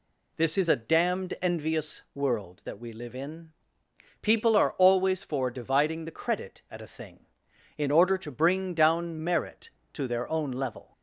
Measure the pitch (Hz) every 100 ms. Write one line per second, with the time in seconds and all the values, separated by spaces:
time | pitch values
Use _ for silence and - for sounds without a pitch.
0 | _ _ _ - 160 - 165 131 - 160
1 | 175 185 180 175 180 170 151 160 - -
2 | _ 139 139 113 90 90 - 107 117 113
3 | 120 127 139 165 160 _ _ _ _ _
4 | - _ - 220 233 220 139 - 185 190
5 | 190 185 - 143 127 123 113 135 151 160
6 | 160 - - 220 98 - _ 110 110 -
7 | 104 87 _ _ _ _ _ - 143 151
8 | 180 185 151 123 165 190 190 160 156 165
9 | 170 160 165 170 98 - - _ _ -
10 | 131 117 123 160 147 127 131 101 - _